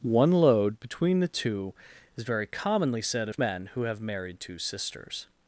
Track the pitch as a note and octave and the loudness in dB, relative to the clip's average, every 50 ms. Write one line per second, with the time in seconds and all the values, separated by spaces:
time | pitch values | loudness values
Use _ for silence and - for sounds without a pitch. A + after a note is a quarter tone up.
0 | - B2 A2+ A2+ C3+ E3 F3+ F3 E3 C#3+ A#2 G#2+ G2+ G#2 G#2+ _ - A#2+ - - | 0 4 6 6 6 6 6 6 8 8 6 6 4 2 0 _ -12 -14 -4 0
1 | E3+ F3 F#3 F#3 F3+ F3 - - - A#2+ G#2+ G2 G2 F#2+ - - - - - - | 0 2 2 2 2 0 -2 -4 -2 -2 -2 -2 -6 -8 -10 -14 -20 -20 -20 -20
2 | - _ _ - A2+ B2 A#2 G#2+ G#2 - - - - G3+ G#3+ G#3+ F3 C3+ A#2+ A2+ | -20 _ _ -10 -4 -2 -2 -2 -2 -4 -8 -6 -2 0 0 0 0 0 -2 -2
3 | G#2+ - - A#2+ A2 G#2+ G#2+ - B2+ G#2+ F#2+ F#2 F#2 F#2+ - B2+ A#2+ A#2 A2 G#2 | -4 -4 -2 -2 -4 -4 -2 -2 0 0 -2 -4 -8 -8 -6 -4 -2 -2 -4 -4
4 | A2 A2 G#2 F#2+ F#2 F2+ F2 - - - F2+ E2+ - - - G2 - - - - | -6 -6 -6 -6 -6 -8 -10 -12 -14 -14 -10 -10 -8 -8 -8 -8 -8 -10 -10 -14
5 | - - - - - _ _ _ _ | -14 -12 -12 -12 -12 _ _ _ _